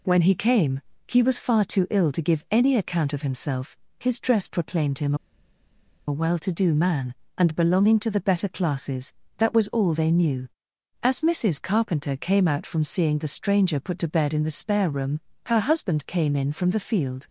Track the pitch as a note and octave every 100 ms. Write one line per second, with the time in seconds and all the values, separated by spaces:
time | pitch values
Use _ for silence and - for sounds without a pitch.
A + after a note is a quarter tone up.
0 | - F3+ E3+ F#3+ A3 B3 C#3+ C3+ - -
1 | - B3 B3 B3+ - A3 G3+ - F3 G3+
2 | E3 C#3 D#3 D#3+ _ A3+ C4 B3+ - E3+
3 | D3 D3 C#3 B2+ - B2+ C3 - - _
4 | B3+ A#3+ - A3 - - - E3+ D3 C#3
5 | C#3+ C#3+ _ _ _ _ _ _ _ _
6 | - C#3+ E3 F3 - E3 F#3 D3+ F3+ D3+
7 | B2+ - - - F3+ D#3 E3+ F#3 G3+ A3
8 | A3+ G3 G3 F3 F#3+ - E3+ C#3 - C3
9 | B2+ - - - A3+ A3+ G#3+ A#3 F#3 D#3
10 | D#3+ E3+ E3 C3 B2+ _ _ _ _ _
11 | B3+ C4+ D#4+ E4+ G#3 D#3 - G#3+ A3 D#3
12 | C#3+ C3+ - G3+ F3+ C#3+ - D#3+ D#3 -
13 | D#3+ D3+ D3+ - - G3+ F#3+ C#3+ - F3
14 | D#3+ E3 D3 D3+ D#3 - - G#3 F#3 C#3
15 | C3+ D3+ - - - A#3 G#3 D#4+ - D3+
16 | - F#3 D3+ C#3+ C#3 D3 F3+ F3+ - G#3
17 | C3+ B2+ -